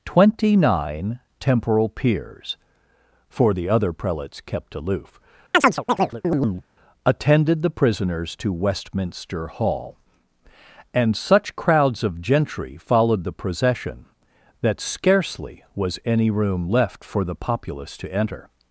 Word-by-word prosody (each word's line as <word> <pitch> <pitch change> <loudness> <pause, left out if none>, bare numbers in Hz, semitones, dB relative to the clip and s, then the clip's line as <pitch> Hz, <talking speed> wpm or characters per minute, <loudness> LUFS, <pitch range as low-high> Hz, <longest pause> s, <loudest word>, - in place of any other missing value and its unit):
Twenty 210 +3 +5
nine 95 - +1 0.2
temporal 110 -4 +2
peers 110 -2 -3 0.7
(for 105 - +3
the 90 -2 -4
other 105 -5 +2
prelates 80 -5 -6
kept - - -8
aloof) 95 +4 -6 1.8
attended 155 +2 +4
the 175 - +2
prisoners 90 - 0
to 105 - -3
Westminster 95 -2 -4
Hall; - - -4 1.0
and 115 -3 +3
such 200 - +3
crowds 145 - +3
of 85 -6 -2
gentry 140 - 0
followed 115 -5 +2
the - - -5
procession, 115 +7 -2 0.5
that - - 0
scarcely 190 -2 0
was 95 -3 -3
any 115 -1 +3
room 100 -5 -1
left 120 -3 +1
for 100 - -2
the 90 -1 -5
populace 85 - -6
to - - -10
enter. 105 +2 -3
110 Hz, 110 wpm, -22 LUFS, 90-125 Hz, 1.8 s, Twenty